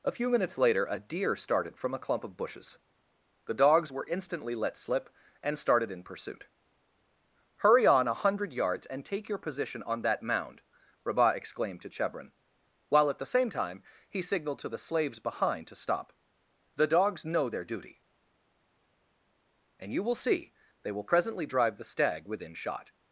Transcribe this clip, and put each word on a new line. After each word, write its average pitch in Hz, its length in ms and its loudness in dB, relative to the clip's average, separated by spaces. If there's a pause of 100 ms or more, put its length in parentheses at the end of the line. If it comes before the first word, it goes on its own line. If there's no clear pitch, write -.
A 156 80 0
few 240 200 -2
minutes 220 260 0
later 110 320 4
a 101 100 -4
deer 156 360 -4
started 90 420 -2
from 127 160 -4
a 131 60 -8
clump 120 240 -2
of 92 140 -12
bushes. - 420 -8 (680)
The 113 80 -4
dogs 147 400 6
were 131 180 -6
instantly 156 460 -4
let 104 220 -2
slip 135 320 -2 (340)
and 151 140 -2
started 113 340 2
in 90 140 -10
pursuit. - 420 -12 (1080)
"Hurry 226 300 6
on 131 220 8
a 117 60 0
hundred 196 400 0
yards 95 320 0
and 139 180 -8
take 202 240 -6
your 202 100 -4
position 131 460 -4
on 117 180 -2
that 107 200 0
mound!" 87 400 -4 (420)
Rabah 113 320 4
exclaimed 98 460 -4
to - 80 -12
Chebron, 78 420 -4 (560)
while 147 220 4
at 135 80 -6
the 135 80 -4
same 247 240 0
time 98 340 -6 (240)
he 190 140 -6
signaled 151 380 -2
to - 100 -6
the 110 80 -6
slaves 160 420 -2
behind 113 480 -2
to 101 80 -16
stop. - 380 -2 (640)
"The 151 120 2
dogs 175 400 2
know 156 240 0
their 95 160 -4
duty, - 360 -10 (1800)
and 101 120 -8
you 180 120 -2
will 240 100 0
see 196 380 0 (300)
they 107 100 -4
will 101 120 -4
presently 180 420 0
drive 117 320 2
the 113 120 -4
stag 90 380 0
within 90 260 -8
shot." - 380 -8 (180)